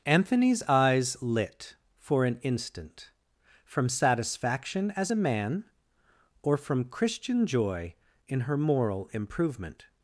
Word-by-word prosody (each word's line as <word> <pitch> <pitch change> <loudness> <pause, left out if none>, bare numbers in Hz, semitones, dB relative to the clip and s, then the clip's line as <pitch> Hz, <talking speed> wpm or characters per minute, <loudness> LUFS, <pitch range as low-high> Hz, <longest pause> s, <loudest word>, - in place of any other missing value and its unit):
Anthony's 230 - +4
eyes 130 -2 +4
lit 115 -6 -3 0.2
for 135 -3 +1
an 120 -2 -1
instant, 120 - -6 0.5
from 125 - -1
satisfaction 125 - 0
as 195 +3 -1
a 230 - +1
man, 160 - -1 0.8
or 145 -1 +3
from 140 -4 -2
Christian 230 - 0
joy 95 - -2 0.3
in 135 -1 -2
her 145 +4 -2
moral 125 -10 0
improvement. 110 - -5
130 Hz, 115 wpm, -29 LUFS, 115-170 Hz, 0.8 s, Anthony's